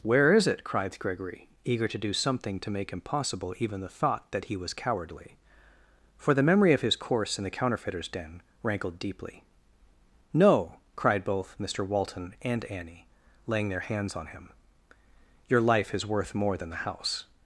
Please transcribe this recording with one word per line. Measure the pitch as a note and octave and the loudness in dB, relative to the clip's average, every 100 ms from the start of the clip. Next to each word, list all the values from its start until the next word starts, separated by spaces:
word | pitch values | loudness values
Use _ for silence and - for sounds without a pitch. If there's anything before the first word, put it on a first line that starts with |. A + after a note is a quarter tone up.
"Where | G#2+ B2+ C#3+ | 4 6 6
is | G#3+ F#3 | 6 4
it?" | G2+ | -2
cried | - G#2 F#2+ - | -2 -2 -2 -6
Gregory, | G2+ F2+ F#2 - - _ | -6 -6 -8 -12 -20 _
eager | - A#2 A2+ | -4 0 -2
to | G#2+ | -2
do | G#2 | -2
something | F#2+ C#3 B2+ A2 G2 | 0 0 -2 -4 -6
to | - | -6
make | G2+ G2 | -6 -6
impossible | F#2 - D3 C3+ F#2+ F#2 F#2 | -10 -6 -4 -4 -6 -8 -4
even | A2+ G2 | -4 -4
the | F#2 | -10
thought | - D3 A#2 _ | -2 -2 -2 _
that | G2+ | -8
he | - G2 | -6 -6
was | F2 | -6
cowardly; | - B2+ G#2 D#2+ D#2+ - _ _ - - _ _ _ _ _ | -6 -2 -2 -6 -14 -18 _ _ -20 -20 _ _ _ _ _
for | - | 2
the | C#3 | 4
memory | C#3+ G3 F#3+ | 6 8 8
of | C3+ | 6
his | A#2 | 4
course | - - A#2+ G2+ - | -2 0 0 0 -4
in | |
the | G2 | -4
counterfeiter's | - B2+ A2 - F#2 - | -2 -2 -2 -4 -8 -8
den | F#2+ D#2+ F2 _ _ | -10 -10 -18 _ _
rankled | A#2 G2+ F#2 F2 | -4 -4 -6 -6
deeply. | G2+ F#2 - - _ _ _ _ _ _ _ _ _ | -10 -8 -14 -14 _ _ _ _ _ _ _ _ _
"No," | D3 G3+ C3+ E2+ - _ | 6 8 6 2 -12 _
cried | - B2 G2+ | 0 2 2
both | F#2+ F#2+ - - | 0 -2 -4 -8
Mister | G2+ - | -6 -4
Walton | G2 G2+ F#2+ - F2+ - | 0 0 -2 -6 -12 -8
and | B2+ A#2+ | -6 -6
Annie, | - F#2+ E2 E2+ _ _ _ _ | -6 -10 -12 -18 _ _ _ _
laying | - A2 G#2 | -4 -2 0
their | F#2 | -4
hands | - G#2+ G2+ | -4 -4 -2
on | E2+ | -6
him. | D2+ - - _ _ _ _ _ _ _ _ _ _ | -12 -16 -20 _ _ _ _ _ _ _ _ _ _
"Your | B2 | 4
life | A2+ A2 F#2+ | 6 4 2
is | G2 | -4
worth | G2+ G#2+ F#2 | -2 -2 -2
more | G#2 G2+ F2+ | -2 0 -2
than | E2+ | -6
the | E2+ G#2 | -8 -8
house." | F#2 - - - _ | -6 -6 -6 -10 _